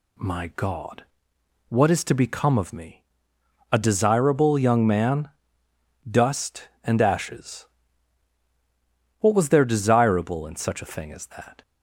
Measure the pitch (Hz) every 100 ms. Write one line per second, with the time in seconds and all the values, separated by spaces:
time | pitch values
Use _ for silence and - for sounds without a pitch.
0 | _ _ 98 87 85 - 101 82 80 -
1 | - _ _ _ _ _ _ 117 151 170
2 | - 131 123 - 147 120 90 117 90 -
3 | _ _ _ _ _ _ _ 117 110 95
4 | 107 113 139 135 151 147 127 117 110 104
5 | 117 143 147 _ _ _ _ _ _ _
6 | 120 113 123 143 - - - _ - 113
7 | 107 90 - 117 - - _ _ _ _
8 | _ _ _ _ _ _ _ _ _ _
9 | _ _ 214 202 151 156 127 113 98 117
10 | 117 90 82 85 78 90 - - - -
11 | 76 76 - - - - _ _